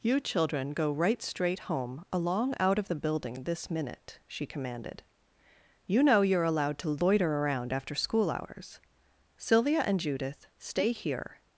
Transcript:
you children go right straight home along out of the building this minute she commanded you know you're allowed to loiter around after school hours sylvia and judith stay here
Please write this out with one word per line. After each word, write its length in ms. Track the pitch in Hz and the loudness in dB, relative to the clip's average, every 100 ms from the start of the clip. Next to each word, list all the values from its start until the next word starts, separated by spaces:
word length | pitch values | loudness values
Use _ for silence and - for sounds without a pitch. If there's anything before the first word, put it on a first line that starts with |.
you 180 | 220 277 | 2 0
children 540 | - 180 160 143 139 | 0 0 0 0 -4
go 180 | 151 151 | -2 0
right 300 | 147 175 240 | 2 0 0
straight 380 | - - 175 180 | -4 -2 -2 -2
home 460 | - 151 123 131 - | -4 -4 -2 -8 -4
along 440 | 180 170 190 254 - | -2 0 0 0 0
out 200 | 185 196 | 2 2
of 100 | 202 | 0
the 80 | |
building 480 | 156 156 156 131 127 | -2 0 -2 -2 -6
this 260 | 143 170 - | -4 -4 -2
minute 520 | 160 143 - - - _ | -4 -4 -8 -16 -20 _
she 200 | - 143 | -10 -8
commanded 560 | 147 127 120 - - _ _ _ _ _ _ _ _ - | -6 -6 -6 -8 -12 _ _ _ _ _ _ _ _ 0
you 160 | 208 | 4
know 180 | 294 214 | 6 6
you're 240 | 196 185 | 4 4
allowed 340 | 165 160 147 147 | 2 2 0 -2
to 100 | 160 | -2
loiter 500 | 147 175 208 170 147 | 2 4 4 2 2
around 340 | 147 135 123 | 0 -2 -2
after 220 | 135 - | -4 -4
school 360 | 147 - 220 190 | -6 0 0 2
hours 480 | - - - - - _ _ _ _ _ _ | -2 -6 -14 -16 -20 _ _ _ _ _ _
sylvia 440 | - 226 254 311 | 4 4 6 2
and 180 | - 196 | 2 0
judith 480 | 160 135 135 151 - _ | 0 -2 -4 -8 -20 _
stay 360 | - - 208 | -6 0 0
here 480 | 233 156 127 - - _ | 0 -4 -4 -6 -14 _